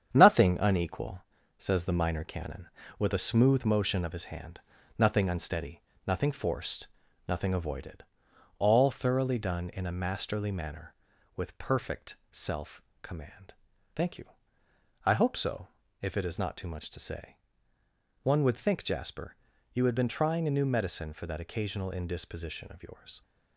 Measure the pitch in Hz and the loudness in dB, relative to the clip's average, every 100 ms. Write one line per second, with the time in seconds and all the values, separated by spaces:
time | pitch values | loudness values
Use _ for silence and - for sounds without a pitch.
0 | _ 131 196 - 95 90 104 92 85 - | _ 10 10 10 6 6 2 2 0 -4
1 | - 90 _ _ _ _ - 92 85 87 | -8 -8 _ _ _ _ 0 0 2 0
2 | 82 80 78 78 80 85 87 - - - | 0 -2 -6 -8 -8 -10 -16 -20 -20 -4
3 | 101 95 - 113 127 135 110 107 98 95 | 0 2 2 6 6 4 2 2 2 0
4 | 87 85 - 78 78 85 _ - _ - | -2 -6 -8 -10 -12 -16 _ -20 _ 2
5 | 107 107 95 87 - 85 76 82 _ _ | 2 4 0 0 -2 -4 -6 -12 _ _
6 | - 92 143 - 90 69 - - - _ | -4 0 -2 0 -4 -2 -4 -6 -8 _
7 | _ _ - 90 95 92 80 67 - - | _ _ -6 -2 0 0 -2 -6 -10 -16
8 | - _ _ _ _ _ 104 117 135 - | -20 _ _ _ _ _ 4 6 4 2
9 | 127 131 131 123 98 87 87 - 90 90 | 0 0 0 0 0 -2 -4 -4 -4 -2
10 | 92 95 - 107 104 95 78 73 76 _ | -4 -2 -2 -2 -2 -4 -6 -10 -16 _
11 | _ _ _ - 87 _ - 131 - 80 | _ _ _ -8 -8 _ 0 0 0 -10
12 | - - _ - - 76 73 - _ _ | -10 -18 _ -4 -2 -2 -6 -16 _ _
13 | - 85 73 - 95 - _ _ _ - | -12 -10 -12 -18 -20 -20 _ _ _ -4
14 | 175 - - _ _ _ _ _ _ _ | -4 -4 -18 _ _ _ _ _ _ _
15 | 95 110 247 - - - 92 _ _ _ | 0 4 2 2 -4 -4 -14 _ _ _
16 | 98 101 92 - 92 - 90 78 - - | -4 -2 -2 -2 -4 -4 -8 -8 -8 -6
17 | - 80 - _ _ _ _ _ _ _ | -6 -6 -12 _ _ _ _ _ _ _
18 | _ _ 127 147 135 117 - 196 - 76 | _ _ 0 4 2 2 -2 -2 -2 -4
19 | - - 73 _ _ _ _ - 123 120 | -6 -10 -12 _ _ _ _ 0 2 2
20 | 120 - 156 170 160 139 139 120 95 - | 0 0 0 2 0 0 2 0 0 -4
21 | 78 76 82 78 82 113 104 104 95 90 | -6 -6 -6 -6 -4 -4 -4 -2 -4 -4
22 | 87 87 - 80 80 - - - - - | -4 -4 -6 -6 -8 -8 -12 -16 -16 -16
23 | - - _ _ _ | -16 -16 _ _ _